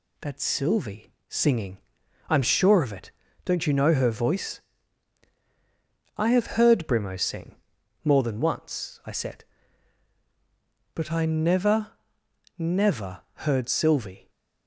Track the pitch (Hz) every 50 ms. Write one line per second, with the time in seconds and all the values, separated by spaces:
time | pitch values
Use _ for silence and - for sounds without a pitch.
0 | _ _ _ _ - 147 135 - - - - - 135 151 220 214 131 110 98 107
1 | - _ _ _ _ _ - - - 151 127 113 101 92 92 - _ _ _ _
2 | _ _ _ _ _ - 156 139 123 - - - 185 190 214 185 143 110 104 -
3 | - - _ _ _ _ _ _ _ - 180 175 - 147 143 139 139 156 160 131
4 | 131 120 110 107 120 127 175 196 - - - - _ _ _ _ _ _ _ _
5 | _ _ _ _ _ _ _ _ _ _ _ _ _ _ _ _ _ _ _ _
6 | _ _ _ - 208 226 247 247 - - - 226 233 233 233 190 165 - 123 110
7 | 104 95 92 92 - - - 95 95 - - _ _ _ _ _ _ _ _ _
8 | _ 151 143 139 120 120 104 107 139 160 135 - - - - - - - - -
9 | _ 110 101 - - 107 - - - _ _ _ _ _ _ _ _ _ _ _
10 | _ _ _ _ _ _ _ _ _ _ _ _ _ _ _ _ _ _ _ -
11 | 156 - 160 165 160 160 160 156 156 165 180 185 180 208 214 220 214 - _ _
12 | _ _ _ _ _ _ _ _ _ _ _ - 165 165 180 190 208 208 151 110
13 | 101 92 92 - _ _ _ - - 151 139 131 120 - - - - 160 156 135
14 | 107 98 92 - - _ _ _ _ _ _ _ _